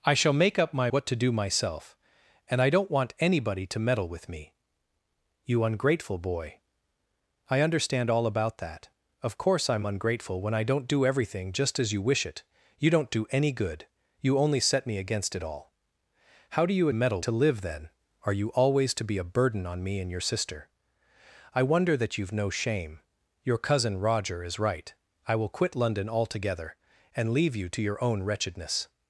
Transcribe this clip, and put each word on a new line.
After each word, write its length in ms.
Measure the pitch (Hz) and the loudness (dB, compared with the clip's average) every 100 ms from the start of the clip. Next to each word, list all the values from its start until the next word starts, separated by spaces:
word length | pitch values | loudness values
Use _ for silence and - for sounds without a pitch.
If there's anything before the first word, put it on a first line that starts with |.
I 120 | - | 4
shall 180 | 143 156 | 4 4
make 240 | 143 190 - | 6 4 4
up 160 | 165 | 2
my 160 | 135 123 | 2 2
what 180 | 135 | 2
to 100 | - | 0
do 160 | 120 123 | 0 2
myself, 640 | 113 101 - 101 78 - _ _ _ _ _ - | 2 0 0 -2 -6 -14 _ _ _ _ _ -4
and 100 | 127 | 2
I 120 | 131 | 4
don't 180 | 175 196 | 4 2
want 240 | 139 127 - | 0 -2 0
anybody 480 | 170 175 113 95 95 | 2 2 0 -4 -4
to 120 | 117 | -2
meddle 300 | 113 127 87 | 0 0 -2
with 180 | 85 - | -8 -10
me." 260 | 80 78 _ _ _ _ _ _ _ _ _ | -12 -12 _ _ _ _ _ _ _ _ _
"You 180 | - 120 | -2 0
ungrateful 540 | 113 110 139 165 - 92 | 2 2 0 0 -2 -6
boy!" 420 | 92 85 78 - _ _ _ _ _ _ _ _ _ | -4 -4 -6 -16 _ _ _ _ _ _ _ _ _
"I 120 | 131 | 2
understand 480 | 156 160 - 131 120 | 4 2 0 0 2
all 160 | 117 | 2
about 320 | 117 110 110 - | 2 0 -2 -4
that. 300 | 82 80 - _ _ _ | -12 -12 -20 _ _ _
Of 160 | 120 - | -8 0
course 320 | 185 180 - | 2 2 0
I'm 160 | 110 | 0
ungrateful 560 | 101 98 117 117 - 92 | -2 -2 -2 -2 -4 -4
when 140 | 104 | -2
I 80 | 110 | 0
don't 240 | 110 139 127 | 0 -2 0
do 180 | 143 | 2
everything 460 | 131 135 113 98 95 | 4 2 -2 -4 -6
just 260 | 95 139 - | -2 -2 0
as 160 | 113 | -2
you 80 | 104 | 0
wish 240 | 104 143 | 0 0
it. 160 | - - _ _ _ _ | -2 -10 _ _ _ _
You 100 | 151 | 4
don't 220 | 165 135 | 4 2
do 160 | 113 110 | -2 0
any 220 | 135 147 | 0 0
good. 340 | 127 95 80 - _ _ _ | 0 -4 -4 -14 _ _ _
You 180 | 135 135 | 0 4
only 200 | 147 139 | 2 2
set 280 | - 135 - | 0 0 -2
me 100 | 101 | -4
against 380 | 95 110 - | -2 -2 -2
it 80 | 95 | -6
all." 280 | 82 73 - _ _ _ _ _ _ - _ - | -6 -10 -14 _ _ _ _ _ _ -20 _ 0
"How 80 | |
do 80 | 175 | 2
you 160 | 190 160 | 4 2
meddle 300 | 113 127 98 85 | 2 0 0 -2
to 180 | 117 | 2
live, 180 | 151 117 | 2 2
then? 280 | 90 76 78 _ _ _ | -6 -8 -14 _ _ _
Are 100 | - | -2
you 160 | 101 104 | -2 0
always 460 | - 131 139 131 - | 2 4 4 0 -2
to 80 | |
be 160 | 110 98 | -4 -4
a 120 | 87 | -2
burden 360 | 120 127 107 90 | 2 2 0 -6
on 160 | 90 | -6
me 160 | 95 98 | -4 -4
and 100 | 90 | -6
your 160 | 90 - | -6 -4
sister? 440 | 110 - 76 - _ _ _ _ _ - - - | -4 -6 -10 -16 _ _ _ _ _ -20 -20 -4
I 80 | 127 | 0
wonder 340 | 135 170 175 143 | 2 2 2 2
that 220 | 110 - | 0 -2
you've 240 | 95 107 | -4 -2
no 80 | 101 | -2
shame. 500 | - 120 104 80 78 _ _ _ _ | -2 -2 -4 -6 -12 _ _ _ _
Your 160 | 131 117 | -4 -2
cousin 400 | - 147 113 95 | 2 2 2 0
Roger 440 | 104 113 95 87 | 0 0 -2 -6
is 140 | 87 85 | -8 -2
right. 340 | 107 82 - _ _ _ - | -2 -2 -12 _ _ _ -2
I 80 | 113 | 0
will 140 | 107 | -2
quit 260 | - 180 127 | -2 -2 0
London 340 | 117 104 101 | 0 0 -2
altogether, 680 | 113 113 107 98 87 80 - _ _ _ - | -2 -2 -2 -4 -4 -8 -16 _ _ _ -4
and 140 | 113 | 0
leave 260 | 127 170 113 | 2 0 -2
you 140 | 90 | -6
to 140 | - | -2
your 200 | 104 101 | -2 0
own 200 | 123 107 | 0 0
wretchedness." 640 | 95 104 98 87 80 - - _ | -2 -4 -6 -8 -6 -6 -6 _